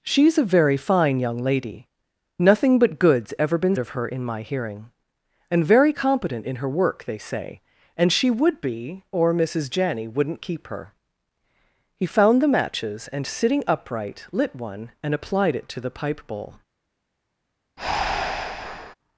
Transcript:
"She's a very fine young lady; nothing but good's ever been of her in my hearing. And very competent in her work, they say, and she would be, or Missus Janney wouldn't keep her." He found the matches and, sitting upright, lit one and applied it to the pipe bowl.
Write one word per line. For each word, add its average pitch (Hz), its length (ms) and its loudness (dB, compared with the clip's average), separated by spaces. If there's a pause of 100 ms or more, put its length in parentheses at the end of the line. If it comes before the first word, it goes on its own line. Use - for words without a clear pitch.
"She's 302 360 4
a 269 60 2
very 156 320 4
fine 151 420 2
young 120 180 -2
lady; 123 500 -2 (520)
nothing 214 400 6
but 220 180 4
good's 131 400 2
ever 151 220 0
been 185 180 2
of 120 120 -4
her 120 160 -4
in 127 180 -6
my 113 180 -6
hearing. 110 500 -8 (580)
And 170 140 2
very 262 300 6
competent 262 520 -2
in 127 120 -6
her 135 100 -4
work, 151 380 -2
they 110 120 -6
say, 98 440 -8 (340)
and 175 160 2
she - 180 2
would 285 300 0
be, 131 500 -8
or 170 220 2
Missus 160 380 -2
Janney 143 380 -2
wouldn't 139 340 -2
keep - 260 -8
her." 98 240 -10 (1040)
He 185 100 -4
found 226 360 4
the 285 140 2
matches 107 580 -6
and, 139 120 -6
sitting 269 420 -2
upright, 113 680 -6
lit 254 200 -2
one 113 380 -12 (100)
and 147 120 -2
applied 190 420 0
it - 160 -8
to - 100 -10
the 120 120 -6
pipe - 340 -8
bowl. 104 300 -10 (2500)